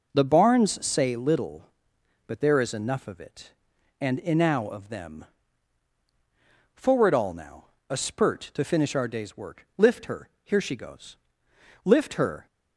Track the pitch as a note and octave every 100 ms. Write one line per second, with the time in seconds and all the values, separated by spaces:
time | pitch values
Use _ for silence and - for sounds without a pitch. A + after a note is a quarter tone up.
0 | _ C#3+ C3+ D#3 A3 B3 G3+ - - -
1 | C3 A#2 C3 D#3 F2+ D2+ _ _ _ _
2 | _ _ - A#2 D3 C#3+ A#2+ A2 A2 C3
3 | - F2+ - - - _ _ _ _ _
4 | C3+ B2+ F3 D#3+ E3+ C#3 G#2 G#2 G2 G#2+
5 | E2+ D#2 - _ _ _ _ _ _ _
6 | _ _ _ _ _ _ _ _ - C4
7 | G#3 C#3 G2+ E2+ D2 C#2+ _ _ _ C3+
8 | - - G3+ F#2+ - - C#3+ E3 C#3+ C#3+
9 | A#2+ A2+ G#2 - F#2+ - _ - A3 -
10 | - F2+ - _ _ G3+ - B2 D#2+ -
11 | - - _ _ _ _ - _ F3+ C#4
12 | - - A2+ D#2 _ _ _